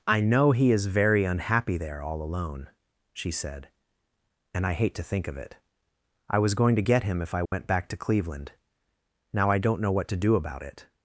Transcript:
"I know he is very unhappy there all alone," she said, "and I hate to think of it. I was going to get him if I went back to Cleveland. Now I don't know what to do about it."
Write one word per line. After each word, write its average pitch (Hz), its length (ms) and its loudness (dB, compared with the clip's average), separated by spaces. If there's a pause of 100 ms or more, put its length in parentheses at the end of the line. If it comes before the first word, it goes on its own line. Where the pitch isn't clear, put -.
"I 107 120 2
know 123 320 4
he 127 200 4
is 101 160 2
very 101 380 4
unhappy 90 520 0
there 76 260 -8
all 78 200 -6
alone," 78 480 -6 (420)
she - 200 -6
said, 71 360 -10 (840)
"and 90 120 -2
I 90 80 -2
hate 101 220 -2
to - 80 -8
think 98 240 -4
of 69 100 -8
it. - 200 -14 (720)
I 104 80 2
was 104 160 2
going 120 220 4
to 104 60 2
get 120 240 2
him 90 180 0
if 82 120 -6
I 87 80 0
went - 260 -4
back 90 220 -2
to 101 60 -6
Cleveland. 85 560 -2 (800)
Now 101 180 2
I 101 80 4
don't 104 240 0
know 101 100 0
what 95 180 -2
to 101 60 -2
do 104 200 2
about 76 260 -4
it." - 240 -16 (180)